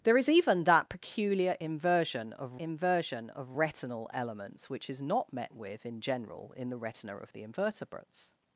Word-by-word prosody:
There 230 +2 +8
is 260 - +5
even 300 - +7
that 170 0 +7
peculiar 190 -1 0
inversion 160 -7 +1
of 130 -2 -10
inversion 165 -7 -1
of 135 0 -11
retinal 130 -7 -1
elements 110 -5 -6
which 135 0 -7
is 135 -1 -6
not 140 0 0
met - - -7
with, - - -11
in 115 -2 -9
general, 125 -2 -5
in 125 -1 -6
the 125 - -6
retina 110 -3 -6
of - - -15
the - - -13
invertebrates. 195 - -3
140 Hz, 170 wpm, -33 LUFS, 120-180 Hz, -, There